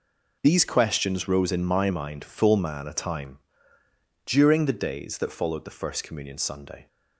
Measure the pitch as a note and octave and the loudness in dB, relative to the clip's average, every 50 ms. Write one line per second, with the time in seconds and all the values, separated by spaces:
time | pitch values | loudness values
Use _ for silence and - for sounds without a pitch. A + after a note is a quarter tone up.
0 | _ _ _ _ _ _ _ _ - C#3+ E3+ F3+ - - - B2+ A#2 G#2 - - | _ _ _ _ _ _ _ _ 2 4 4 4 2 4 4 4 4 4 0 -2
1 | - G2+ F#2+ F#2 - - F#2 F#2+ F#2 F2 F#2 F2 F2+ F2+ F2+ F#2+ G2 G2 F2+ D#2+ | -2 -2 -2 -2 0 2 2 2 2 2 0 -2 0 0 2 2 2 0 0 -2
2 | D2 D2 D2+ C#2+ - - - - A2+ G#2+ G#2+ G2+ F2+ D#2 D2+ C#2+ C#2+ D2+ D2 - | -6 -6 -8 -12 -14 -16 -2 2 4 4 4 4 2 -2 -6 -8 -10 -8 -8 -6
3 | - F2+ E2 D2+ C#2 C2+ C2+ - _ _ _ _ _ _ _ _ _ _ _ _ | -4 -4 -6 -6 -8 -12 -16 -20 _ _ _ _ _ _ _ _ _ _ _ _
4 | _ _ _ _ _ - A#2+ C#3 D3 D3 D#3 D#3+ D#3 C#3 A#2+ G2+ F#2+ D2+ C2+ C#2+ | _ _ _ _ _ 0 4 6 6 6 6 4 2 0 0 -2 -4 -4 -4 -6
5 | D#2 - - - - - - - F2+ E2 E2 D#2 - - - - - D2 D2 - | -10 -12 -6 -6 -6 -6 -4 -4 -2 -2 -2 -4 -8 -12 -10 -8 -8 -6 -6 -8
6 | - - E2 D2+ C#2 C#2 C#2 - - - D2 C#2+ C#2+ - - - C2+ _ _ _ | -10 -8 -10 -10 -10 -12 -8 -8 -6 -6 -6 -10 -12 -16 -16 -18 -18 _ _ _
7 | _ _ _ | _ _ _